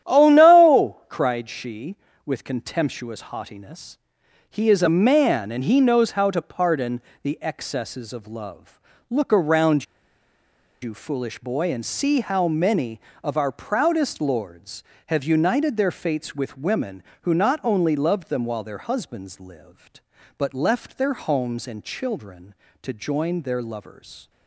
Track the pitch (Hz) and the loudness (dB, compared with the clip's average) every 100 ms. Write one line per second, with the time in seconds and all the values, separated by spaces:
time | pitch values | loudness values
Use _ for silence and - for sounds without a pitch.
0 | - 269 302 294 320 349 339 262 127 - | 4 6 8 10 10 10 10 6 2 -6
1 | _ - 135 120 117 - 127 107 143 202 | _ -2 -2 -2 -8 -12 -12 -10 -12 -14
2 | _ _ - 131 - 123 - - 147 - | _ _ -6 -6 -4 -8 -4 -2 -2 -4
3 | 117 110 - 117 101 101 101 170 - - | -12 -12 -12 -12 -12 -16 -18 -18 -20 -20
4 | _ _ _ _ _ - 220 196 160 170 | _ _ _ _ _ -2 2 4 4 4
5 | 226 302 269 127 101 120 131 269 254 240 | 4 4 2 0 -4 -6 2 4 4 4
6 | 226 202 202 185 - - 175 151 120 123 | 0 0 0 -2 -6 -2 0 0 -2 -6
7 | _ _ 143 156 160 - - 131 113 131 | _ _ -6 -6 -8 -8 -8 -8 -8 -12
8 | 110 120 101 113 104 80 87 _ _ _ | -12 -14 -12 -12 -12 -14 _ _ _ _
9 | _ 247 269 208 151 160 160 151 - _ | _ -4 2 2 4 4 4 2 -2 _
10 | _ _ _ _ _ _ _ _ 120 107 | _ _ _ _ _ _ _ _ -12 -12
11 | - 135 120 - 123 131 175 120 113 - | -6 -6 -6 -8 -8 -4 -2 -4 -6 -4
12 | 285 285 - 190 175 156 185 208 120 110 | 0 0 0 0 0 2 0 0 -4 -10
13 | - - 156 139 139 - - 214 320 320 | -20 -8 -4 -2 -4 -6 -4 0 0 0
14 | 285 - 143 123 92 85 98 - _ _ | -2 -2 -2 -2 -6 -16 -20 -20 _ _
15 | _ 160 135 156 170 247 302 214 196 - | _ -4 0 2 2 0 -2 -2 -4 -4
16 | 175 156 - 143 135 - 156 214 107 95 | -6 -6 -8 -8 -8 -6 -4 -2 -4 -10
17 | - _ - 170 214 302 247 202 170 147 | -20 _ -2 2 2 0 0 0 0 0
18 | 151 196 - 139 117 117 107 104 - 262 | 0 -2 -2 -4 -4 -6 -8 -12 -6 -6
19 | - 113 95 - 92 82 80 _ _ - | -6 -12 -12 -16 -18 -20 -20 _ _ -20
20 | _ _ - _ 139 131 165 240 - - | _ _ -20 _ -6 -2 -2 -2 -6 -4
21 | 269 262 - 139 123 117 123 107 - - | -4 -4 -2 -2 -2 -6 -8 -12 -12 -8
22 | 254 185 104 90 95 - _ _ - 110 | -6 -6 -10 -18 -20 -20 _ _ -12 -8
23 | - 143 165 175 131 123 117 107 - - | -4 -2 -2 -4 -4 -6 -6 -10 -14 -20
24 | - - - _ | -20 -20 -20 _